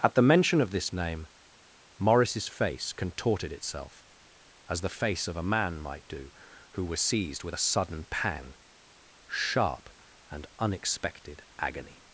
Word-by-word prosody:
At - - +5
the 125 - +8
mention 165 +3 +7
of 105 - 0
this 100 - -1
name 85 -3 -5 0.7
Morris's 110 +1 +4
face - - -2
contorted 90 -2 -2
itself, - - -8 0.6
as 90 -1 -1
the 95 - -2
face 100 -7 -1
of 85 - -6
a 85 - -5
man 95 -6 0
might 75 0 -11
do 70 +1 -12 0.4
who 95 -2 -4
was 85 0 -1
seized 95 - +1
with - - -7
a - - -6
sudden 80 -1 +1
pang 65 0 -3 0.7
sharp - - 0 0.4
and 75 0 -12
unexpected 95 -7 -3 0.2
agony. - - -6
90 Hz, 145 wpm, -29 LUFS, 80-110 Hz, 0.7 s, the